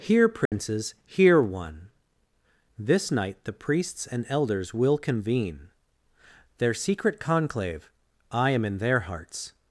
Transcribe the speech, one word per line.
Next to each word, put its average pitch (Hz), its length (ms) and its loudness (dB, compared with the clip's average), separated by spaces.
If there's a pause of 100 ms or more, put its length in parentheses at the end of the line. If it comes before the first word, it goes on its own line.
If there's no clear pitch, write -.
Hear, 226 280 6
princes, 107 640 -4 (100)
hear 180 340 6
one 90 500 -4 (840)
This 139 360 0
night 98 320 -2
the 107 100 -8
priests - 540 -4
and 120 220 -6
elders 107 440 -2
will 131 240 2
convene 107 720 -4 (920)
Their 120 160 0
secret - 460 -2
conclave: 123 720 -2 (400)
I 123 180 2
am 123 160 2
in 98 140 -4
their 120 220 2
hearts. - 520 -12 (160)